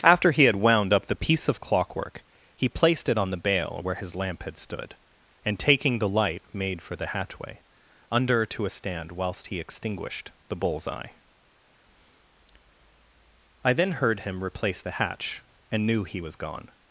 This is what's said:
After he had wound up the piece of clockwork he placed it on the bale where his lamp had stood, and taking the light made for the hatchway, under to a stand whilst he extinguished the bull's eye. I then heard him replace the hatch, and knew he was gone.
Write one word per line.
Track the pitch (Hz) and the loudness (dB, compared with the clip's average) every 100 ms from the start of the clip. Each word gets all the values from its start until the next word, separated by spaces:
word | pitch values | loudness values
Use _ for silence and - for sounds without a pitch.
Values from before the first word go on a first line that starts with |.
After | 165 175 185 | 8 8 6
he | 147 | 6
had | 131 | 6
wound | 98 110 113 98 | 6 6 6 6
up | 101 | 2
the | - | 2
piece | 101 - 156 - | -2 2 2 2
of | 123 | -2
clockwork | - 95 87 - - - _ _ _ | 0 0 0 -4 -8 -12 _ _ _
he | - 127 | -4 -4
placed | - 160 160 - | 2 2 2 0
it | 110 | 0
on | 95 | 0
the | 92 | -2
bale | 101 95 82 85 | 0 0 -2 -4
where | 92 | -4
his | 90 90 | -4 -6
lamp | 87 95 85 | -6 -6 -6
had | - | -10
stood, | 80 - 60 - - _ _ _ _ | -10 -10 -10 -10 -16 _ _ _ _
and | 107 104 | -4 0
taking | - 139 135 120 | 4 4 2 0
the | 104 | 0
light | 104 101 82 - | 2 0 -2 -8
made | 101 95 90 | -6 -4 -4
for | - | -8
the | 85 82 | -8 -6
hatchway, | 101 92 - - - _ _ _ - _ | -6 -8 -10 -12 -14 _ _ _ -20 _
under | 117 127 117 | -2 2 0
to | 110 - | 0 -4
a | 98 | -4
stand | - 101 87 85 | -4 -6 -6 -8
whilst | 87 92 90 - | -4 -4 -4 -8
he | 90 | -8
extinguished | - - 110 95 - - - _ _ | -8 -8 -6 -6 -8 -10 -14 _ _
the | 92 | -2
bull's | 92 76 - | -2 -2 -6
eye. | 60 - - _ _ _ _ _ _ _ _ _ _ _ _ _ - _ _ _ _ _ _ _ _ _ _ | -8 -12 -18 _ _ _ _ _ _ _ _ _ _ _ _ _ -20 _ _ _ _ _ _ _ _ _ _
I | 127 | 0
then | 127 190 | 2 0
heard | 156 120 107 | 2 0 0
him | 101 92 | -4 -4
replace | 95 - 104 92 | -6 -2 -2 -2
the | - | -8
hatch, | - 98 - - - _ _ _ | -4 -4 -4 -8 -10 _ _ _
and | 110 107 | -2 2
knew | 113 | 0
he | 95 95 | -2 -8
was | 80 | -8
gone. | - 78 71 - _ _ | -10 -10 -10 -16 _ _